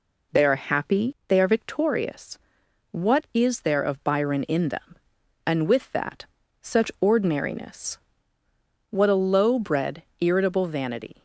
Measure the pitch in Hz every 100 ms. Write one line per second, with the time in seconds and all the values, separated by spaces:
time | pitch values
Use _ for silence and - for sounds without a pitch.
0 | _ _ _ 151 143 135 - 143 - 196
1 | 226 - _ 185 185 226 - - 311 185
2 | 104 - - - _ _ _ _ _ 165
3 | 190 277 _ 233 247 240 156 143 143 135
4 | - 147 147 139 - 165 160 - _ -
5 | _ _ _ _ - 165 160 262 - -
6 | - - - _ _ _ - 226 220 -
7 | 196 226 190 147 131 - - - - -
8 | _ _ _ _ _ _ _ _ _ 190
9 | 202 196 190 190 214 254 208 147 139 143
10 | _ _ 170 185 190 185 180 151 131 120
11 | 107 -